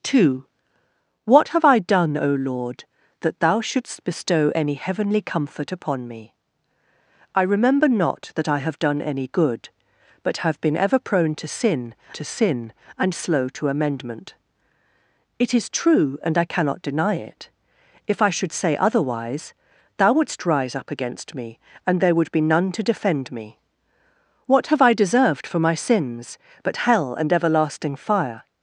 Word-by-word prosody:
Two, 145 - +3 0.8
What 280 +7 +7
have 335 0 0
I 275 -6 +8
done, 175 -6 +1
O 140 -1 +1
Lord, 125 -3 -4 0.4
that - - -2
Thou 220 - +3
shouldst 245 +3 -4
bestow 165 -3 0
any 150 -3 0
heavenly 205 +7 -2
comfort 150 -4 -5
upon 140 -8 -5
me? 115 -1 -15 1.0
I 190 - +3
remember 245 +10 +3
not 215 - 0
that 160 -1 -2
I 145 - +2
have 155 +1 -5
done 145 -2 0
any 135 -3 -4
good, 135 -4 -1 0.5
but - - -3
have 160 -3 -1
been 155 -1 0
ever 200 +10 +2
prone 175 -10 0
to 155 - -9
sin 140 - -2 0.2
to 150 - -9
sin 130 - -2 0.2
and 185 -1 0
slow 145 -7 -1
to 135 +3 -5
amendment. 140 -5 -4 1.0
It 245 0 0
is 240 -3 +1
true 155 - +2
and 165 0 -1
I 170 - +4
cannot 165 -1 -2
deny 155 +8 -1
it. - - -12 0.6
If 210 +1 -2
I 205 -2 +5
should 175 -1 -3
say 165 -6 0
otherwise, 140 - -1 0.4
Thou - - +5
wouldst 310 -7 -1
rise 140 -7 0
up 135 - -8
against 130 -2 -7
me, 115 -3 -10 0.3
and 180 -1 +1
there 175 -3 +4
would 165 -2 +1
be 160 - +1
none 160 +4 +2
to 200 +5 -4
defend 190 - -1
me. 110 -3 -12 0.9
What 270 +1 +4
have 305 -1 +2
I 245 -2 +8
deserved 235 +4 +2
for 175 - -3
my 165 0 +2
sins 130 - -2 0.2
but - - -3
hell 195 - +3
and 155 +4 -2
everlasting 155 -4 +1
fire? 145 - -2
160 Hz, 160 wpm, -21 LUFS, 140-205 Hz, 1.0 s, I